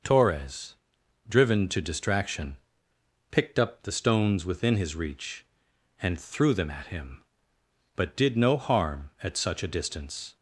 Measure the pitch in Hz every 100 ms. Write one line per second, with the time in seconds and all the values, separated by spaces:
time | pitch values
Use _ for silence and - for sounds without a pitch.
0 | - 135 113 76 69 - - _ _ _
1 | _ _ 113 117 127 107 92 - 85 80
2 | - 101 101 - 71 69 _ _ _ _
3 | _ _ _ - - - 117 - - -
4 | 123 110 104 98 85 87 117 107 85 78
5 | 80 69 - - _ _ _ _ _ _
6 | 92 85 - - 151 98 78 71 - 87
7 | 69 65 _ _ _ _ _ _ _ -
8 | 90 - 135 117 120 139 - 117 78 71
9 | 71 _ 92 - - 85 76 85 - -
10 | 71 - - _